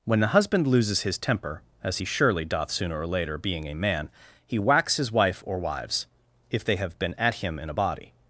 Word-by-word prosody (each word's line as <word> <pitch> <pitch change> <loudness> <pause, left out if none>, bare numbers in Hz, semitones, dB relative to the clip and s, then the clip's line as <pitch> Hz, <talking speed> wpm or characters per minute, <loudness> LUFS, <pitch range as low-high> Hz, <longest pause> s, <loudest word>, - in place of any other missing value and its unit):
When 110 -1 +3
the 105 - +4
husband 200 -5 +4
loses 115 -6 +4
his - - -1
temper, - - -3 0.2
as - - -2
he - - -3
surely 80 -1 +2
doth - - -3
sooner 80 -4 -2
or 85 - -4
later, 85 -4 -2
being 80 -3 -4
a 75 - -8
man, 85 -3 -1 0.4
he 115 - -3
whacks 140 +12 +4
his 135 -6 -2
wife 95 -5 +3
or 95 -2 -4
wives, 90 - -3 0.4
if 115 -3 -2
they 110 - +2
have 90 -3 -6
been 90 - -2
at 115 -1 +2
him 85 -9 -5
in 80 - -9
a - - -7
body. - - -3
100 Hz, 225 wpm, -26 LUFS, 85-115 Hz, 0.4 s, the